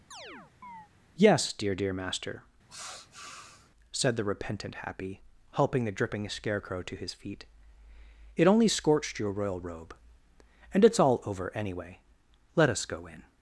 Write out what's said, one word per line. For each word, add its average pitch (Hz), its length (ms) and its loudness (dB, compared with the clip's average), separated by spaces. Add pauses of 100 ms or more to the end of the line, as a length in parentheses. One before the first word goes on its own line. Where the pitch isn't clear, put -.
(1200)
"Yes, 185 320 4
dear 98 240 -4
dear 95 200 -2
Master," - 480 -8 (1500)
said 123 240 0
the 113 80 -2
repentant 101 640 -6
Happy, 95 380 -10 (300)
helping 135 320 2
the 107 60 -2
dripping 104 380 -4
Scarecrow 98 540 -6
to - 120 -10
his 92 200 -10
feet, - 320 -14 (880)
"it 170 120 8
only 220 200 8
scorched - 520 2
your 104 140 -2
royal 98 300 -2
robe. 82 340 -12 (760)
And 196 100 8
it's 226 160 6
all 135 240 6
over, 95 320 -6
anyway. 90 460 -8 (540)
Let 151 160 6
us 101 160 -2
go 85 220 -10
in." - 180 -20 (160)